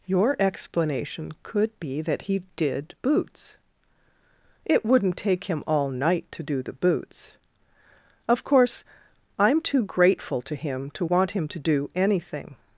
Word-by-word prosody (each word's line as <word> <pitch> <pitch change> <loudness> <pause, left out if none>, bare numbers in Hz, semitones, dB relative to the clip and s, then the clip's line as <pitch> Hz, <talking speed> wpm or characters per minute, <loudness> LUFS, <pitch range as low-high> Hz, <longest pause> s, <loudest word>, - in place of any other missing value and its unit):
"Your 195 +9 +3
explanation 160 -5 -2
could 215 +1 -1
be 145 -2 -4
that 160 -1 -2
he 195 -2 -2
did 150 +1 -2
boots." 285 +4 -1 1.1
"It 320 - +3
wouldn't 220 -6 +4
take 190 -2 0
him 170 -7 -3
all 145 -3 +1
night 155 +7 +1
to 165 - -8
do 140 -3 -2
the - - -8
boots. 180 +7 -2 0.9
Of 235 +1 +3
course, 250 -3 +4 0.5
I'm 320 - +5
too 275 -6 +2
grateful 180 -8 +2
to 150 - -6
him 135 -1 -5
to 175 - -3
want 180 +3 +2
him 170 -7 -2
to 170 - -8
do 145 -2 0
anything." 190 -1 -1
180 Hz, 145 wpm, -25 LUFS, 150-200 Hz, 1.1 s, I'm